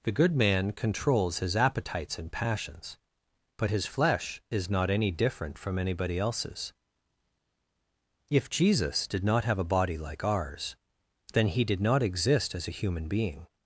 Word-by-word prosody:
The 115 - 0
good 160 - +4
man 100 -5 +4
controls 105 - +1
his 95 +1 -1
appetites 130 +4 0
and 80 - -10
passions, 115 0 -4 0.6
but 110 - 0
his 105 -4 0
flesh - - 0
is 95 -3 -2
not 95 -2 +1
any 100 0 +2
different 80 - -2
from 95 -2 -4
anybody 90 -1 -2
else's. 110 +4 -3 1.6
If 140 -2 +2
Jesus 190 +4 +3
did 95 -2 -4
not 110 +3 +3
have 110 -4 0
a 90 -1 -3
body 95 -3 +2
like 80 +1 -9
ours, 95 -8 -2 0.6
then 115 -1 +5
he 125 +4 +2
did 100 -4 -1
not 125 +7 +4
exist 105 - +2
as 90 -2 -5
a - - -7
human 85 -6 -3
being. 100 -5 -3
100 Hz, 160 wpm, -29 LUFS, 90-115 Hz, 1.6 s, then